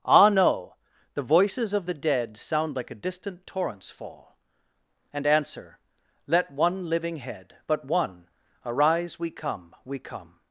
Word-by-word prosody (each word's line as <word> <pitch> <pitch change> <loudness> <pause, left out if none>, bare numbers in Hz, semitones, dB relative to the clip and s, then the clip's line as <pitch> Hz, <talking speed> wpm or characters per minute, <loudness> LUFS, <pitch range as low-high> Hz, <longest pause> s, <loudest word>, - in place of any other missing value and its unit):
Ah, 210 - +9
no; 190 - +3 0.4
the 145 - -2
voices 195 - +3
of 200 -4 0
the 180 - -2
dead 130 -8 -1
Sound 155 -1 0
like 125 - -5
a - - -8
distant 185 - -6
torrent's 145 - -4
fall, - - -14 0.7
And 145 0 -5
answer, 150 0 +1 0.5
"Let 170 -1 +2
one 175 +5 +1
living 165 0 -1
head, 120 - -11
But - - -1
one, 90 -2 -1 0.3
arise 155 +8 +2
we 170 -1 -3
come, 90 - -7
we 135 +1 -6
come!" - - -13
155 Hz, 150 wpm, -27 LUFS, 130-180 Hz, 0.7 s, Ah